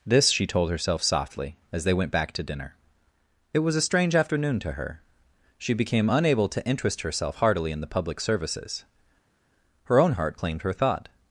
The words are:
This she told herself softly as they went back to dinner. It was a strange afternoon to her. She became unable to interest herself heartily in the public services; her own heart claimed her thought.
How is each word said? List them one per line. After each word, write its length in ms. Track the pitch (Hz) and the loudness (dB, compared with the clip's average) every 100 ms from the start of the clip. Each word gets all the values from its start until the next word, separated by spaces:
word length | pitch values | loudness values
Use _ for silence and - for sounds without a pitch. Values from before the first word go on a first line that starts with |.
This 260 | - 123 - | 4 4 4
she 180 | - 98 | 2 0
told 220 | 92 85 | 2 0
herself 340 | 85 - 82 | 0 -2 -2
softly 540 | - 78 69 - 69 - _ | 0 -2 -2 -8 -10 -10 _
as 120 | 87 | -4
they 100 | 90 | 0
went 180 | 92 90 | 2 2
back 200 | 82 76 | -2 -2
to 100 | - | -6
dinner. 320 | 80 71 - _ _ _ _ _ _ _ _ | -8 -8 -10 _ _ _ _ _ _ _ _
It 60 | 156 | 0
was 160 | 160 | 0
a 60 | 156 | 0
strange 340 | - 180 180 | 2 2 4
afternoon 440 | 165 156 147 147 117 | 2 2 0 0 -2
to 120 | 82 | -4
her. 280 | 69 - - _ _ _ _ _ _ | -6 -8 -10 _ _ _ _ _ _
She 160 | - | -2
became 360 | 113 117 117 107 | -2 2 2 2
unable 380 | 127 165 120 101 | 2 2 2 2
to 160 | - | -2
interest 360 | - 139 - - | -2 -2 -2 -2
herself 360 | 82 - 80 | -6 -4 -4
heartily 360 | - 113 90 80 | 2 2 2 -2
in 100 | 76 | -4
the 120 | 76 | -4
public 280 | 92 82 78 | -4 -4 -6
services; 640 | - 107 80 - - - _ _ _ _ _ _ _ _ _ _ - | -2 -2 -2 -8 -10 -14 _ _ _ _ _ _ _ _ _ _ 2
her 140 | 123 | 4
own 120 | 170 | 4
heart 260 | 98 78 | 2 -2
claimed 280 | - 87 80 | -2 -4 -2
her 100 | 95 | -2
thought. 340 | 90 131 90 - _ _ | 0 0 0 -8 _ _